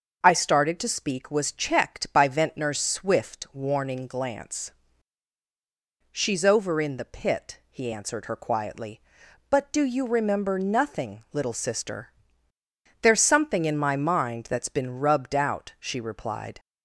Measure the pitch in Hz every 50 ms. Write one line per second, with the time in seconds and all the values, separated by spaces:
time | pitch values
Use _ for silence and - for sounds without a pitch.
0 | _ _ _ _ - 185 175 - - - 165 143 147 151 170 170 - 233 - -
1 | _ 151 131 131 - - 147 147 143 - - - - - 311 330 - - _ -
2 | - - _ 151 143 139 131 151 160 147 - - 151 147 143 - - - - -
3 | - 190 190 131 110 - - _ - - - 139 135 139 143 139 135 135 131 127
4 | 131 123 - 127 131 127 110 - - - - - - - _ _ _ _ _ _
5 | _ _ _ _ _ _ _ _ _ _ _ _ _ _ _ _ _ _ _ _
6 | _ _ _ - - - 202 165 170 196 202 226 190 190 160 156 151 147 135 120
7 | 113 _ - - - 202 123 - _ - - _ _ _ _ - 131 117 113 107
8 | 98 - - 110 - - 113 _ - - 120 110 107 98 - - 113 107 107 _
9 | _ _ _ _ - - - _ _ _ 269 277 277 _ - 294 294 262 240 262
10 | 269 226 233 233 220 208 202 202 202 196 190 190 190 196 208 233 285 285 - -
11 | 135 107 98 110 - _ - 143 135 120 110 - - 127 110 - - - 110 104
12 | 113 - _ _ _ _ _ _ _ _ _ _ _ _ _ _ _ _ _ _
13 | - 226 220 208 - - 302 302 311 302 - 185 160 156 151 147 147 143 139 139
14 | 143 160 180 170 131 120 117 117 113 - 127 120 - - _ 143 127 127 123 127
15 | 139 147 151 143 127 - 143 139 143 135 107 - _ - - _ - - - 123
16 | 107 113 104 - - 113 107 110 107 110 107 - _ _ _ _